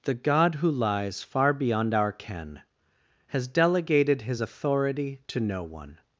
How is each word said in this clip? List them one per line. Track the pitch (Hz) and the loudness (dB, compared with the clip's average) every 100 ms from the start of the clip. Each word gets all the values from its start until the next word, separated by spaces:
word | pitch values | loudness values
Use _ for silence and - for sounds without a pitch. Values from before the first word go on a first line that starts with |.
The | - | -2
God | 123 147 147 170 | -2 0 4 2
who | 151 165 | 2 -2
lies | 135 110 101 101 95 | 0 0 0 -4 -8
far | - 135 139 | -6 0 2
beyond | 139 127 110 113 | 2 0 0 2
our | 110 104 | 2 0
ken | - - 90 76 73 _ _ _ _ _ _ _ | -4 -10 -10 -10 -14 _ _ _ _ _ _ _
has | 139 127 | -6 -2
delegated | 165 170 180 160 147 143 135 | 2 4 2 2 4 4 2
His | 110 117 | -2 -4
authority | 110 - 147 139 139 139 143 135 - | -4 -4 -2 0 0 -2 -6 -8 -8
to | 131 | -2
no | 107 95 | -2 -2
one. | 85 80 73 76 _ | -6 -12 -14 -18 _